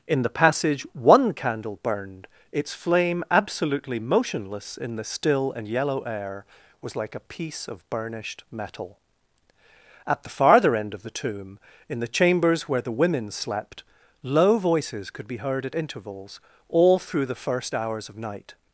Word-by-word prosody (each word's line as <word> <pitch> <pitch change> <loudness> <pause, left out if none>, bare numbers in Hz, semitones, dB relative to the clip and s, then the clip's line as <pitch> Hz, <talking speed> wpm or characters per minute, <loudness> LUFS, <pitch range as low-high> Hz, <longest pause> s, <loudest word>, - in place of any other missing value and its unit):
In 145 -5 +1
the 115 - 0
passage 155 -3 +3
one 210 - +7
candle 110 -6 -5
burned. 100 -5 -5 0.2
Its 145 -1 -4
flame, 175 0 +1
absolutely 145 - +1
motionless 110 - -2
in 115 -2 -7
the 110 - -7
still 135 -1 0
and 110 -3 -9
yellow 135 +3 -1
air, 100 -4 -8 0.4
was - - -10
like - - -6
a - - -9
piece 160 -3 -9
of 90 -5 -13
burnished 115 -1 -7
metal. - - -10 1.1
At - - -1
the - - -13
farther - - +7
end 105 -1 -4
of 100 - -16
the 115 - -11
tomb, 100 -2 -7 0.3
in - - -6
the 120 - -3
chambers 170 +3 +3
where 130 -5 0
the 120 - -7
women 145 -4 +1
slept, - - -6 0.4
low 165 - +5
voices 160 - -1
could - - -13
be 125 - -7
heard 135 +1 -3
at 135 - -7
intervals 100 -11 -8 0.3
all 180 +2 +6
through 150 -5 -2
the 130 -1 -6
first 125 +1 -4
hours 110 -2 -4
of 105 - -19
night. 105 -3 -11
125 Hz, 165 wpm, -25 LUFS, 110-160 Hz, 1.1 s, one